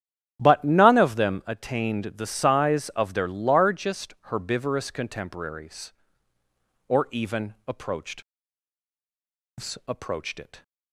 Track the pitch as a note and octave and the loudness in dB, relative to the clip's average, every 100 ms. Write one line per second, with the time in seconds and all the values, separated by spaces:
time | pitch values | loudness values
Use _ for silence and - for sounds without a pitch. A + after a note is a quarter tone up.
0 | _ _ _ - B2 D3 D3 E3 G#3+ B3 | _ _ _ -4 0 2 2 6 8 8
1 | D#3+ A2 G#2 F#2+ - A2+ - A#2+ A2+ G#2+ | 4 2 0 0 -6 -10 -6 -4 -2 -2
2 | G2+ G#2 A2 - C#3+ C3+ D3 D3+ - - | -4 -8 -8 2 4 4 2 0 -2 -2
3 | G#2 F#2+ F2+ G2 A#2 D3 F#3+ F3+ G3 F#3+ | -2 0 -2 0 4 4 4 2 -6 -6
4 | - - - - F2 A#2+ C#3 C#3 - - | -12 -16 -6 -6 -2 -2 0 -2 -4 -6
5 | A#2+ A2+ F#2 F2+ E2 D#2 D#2 - - _ | -6 -6 -8 -8 -8 -8 -12 -16 -16 _
6 | _ _ _ _ _ _ _ _ _ B2+ | _ _ _ _ _ _ _ _ _ 2
7 | - A#2+ A2 A2+ G#2 - - B2 - E2+ | 2 -4 -2 -2 -4 -8 -12 -8 -6 -6
8 | - - _ _ _ _ _ _ _ _ | -6 -16 _ _ _ _ _ _ _ _
9 | _ _ _ _ _ - - - - B2 | _ _ _ _ _ -14 -12 -10 -8 -8
10 | - E2+ - - - - _ _ _ | -4 -6 -6 -10 -14 -20 _ _ _